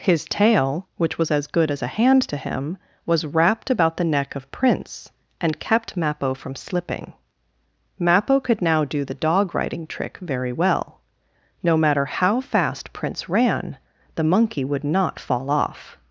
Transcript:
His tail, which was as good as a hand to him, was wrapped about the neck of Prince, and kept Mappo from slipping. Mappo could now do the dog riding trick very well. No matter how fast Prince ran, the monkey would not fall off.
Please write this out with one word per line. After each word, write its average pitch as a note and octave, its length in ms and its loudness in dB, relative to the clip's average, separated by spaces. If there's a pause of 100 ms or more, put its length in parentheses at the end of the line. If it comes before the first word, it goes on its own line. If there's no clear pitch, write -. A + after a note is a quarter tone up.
His E3+ 240 2
tail, F3 600 2 (100)
which E3 220 -2
was D#3+ 100 0
as D3 160 0
good D#3+ 240 0
as C#3+ 140 -4
a B2 40 -4 (120)
hand B3+ 300 4
to - 80 -4
him, D3 400 -4 (300)
was E3 180 2
wrapped E3 460 0
about E3+ 260 2
the F3 80 0
neck D3 300 0
of - 160 -8
Prince, - 600 -2 (300)
and D#3+ 180 0
kept - 380 -2
Mappo D3 400 -2
from C3+ 180 -8
slipping. - 600 -6 (840)
Mappo F#3 400 2
could A#3+ 220 0
now D#3+ 240 2
do C#3+ 200 -2
the C3+ 100 -8
dog E3+ 400 0
riding - 320 -4
trick - 340 -8
very B2+ 320 -4
well. E3 480 -2 (640)
No E3 160 2
matter D3 260 2
how G3+ 360 0
fast D3+ 520 -2
Prince - 340 -8
ran, F3+ 520 0 (380)
the D#3+ 60 0
monkey F3+ 420 2
would C#3 200 -4
not D#3+ 340 0
fall C3 300 -2
off. - 480 -2 (140)